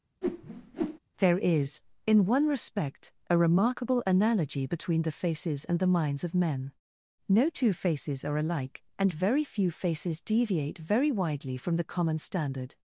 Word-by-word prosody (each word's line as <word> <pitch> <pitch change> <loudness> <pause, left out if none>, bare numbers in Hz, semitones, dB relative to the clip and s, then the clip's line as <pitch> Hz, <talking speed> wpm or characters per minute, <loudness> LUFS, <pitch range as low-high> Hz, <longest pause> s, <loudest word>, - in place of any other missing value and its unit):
There 180 -2 +5
is, 150 -6 +1 0.3
in 215 -3 +6
one 265 +8 +3
respect, 215 - -2 0.2
a 175 - +5
remarkable 235 +9 +3
analogy 185 - +2
between 165 +2 -1
the 160 -2 -2
faces 160 -4 -2
and 175 0 -1
the 185 - +2
minds 160 -3 +1
of 170 - -7
men. 140 -7 -1 0.6
No 235 +11 +5
two 250 -9 +2
faces 150 -6 -2
are 145 0 -1
alike; 150 -4 -3 0.2
and 195 -3 +2
very 200 - +1
few 200 -10 -1
faces 165 0 -1
deviate 205 -11 0
very 220 - +1
widely 150 - -3
from 165 +6 -2
the 170 - 0
common 160 -2 -1
standard. 135 -6 -4
170 Hz, 150 wpm, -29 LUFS, 150-200 Hz, 0.6 s, in